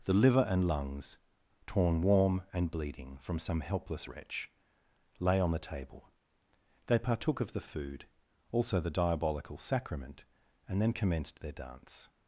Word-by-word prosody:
The 95 - +3
liver 130 +6 +7
and 90 -1 +3
lungs, 70 -4 -2 0.5
torn 85 -5 +3
warm 95 0 +5
and 90 -2 -1
bleeding 70 -4 -7
from 85 +6 -3
some 80 +1 0
helpless - - -4
wretch, - - -7 0.7
lay 90 +1 +4
on 85 -2 +3
the 80 - 0
table. 70 -1 -10 0.8
They 120 -1 +5
partook 130 +4 0
of 120 - -1
the - - -4
food, 70 -2 -8 0.5
also 120 -4 +3
the 85 0 -3
diabolical 80 -3 0
sacrament, 70 +1 -2 0.5
and 95 +2 0
then 115 +1 +4
commenced 85 - -1
their 75 - -7
dance. 65 -2 -11
85 Hz, 145 wpm, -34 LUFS, 75-95 Hz, 0.8 s, liver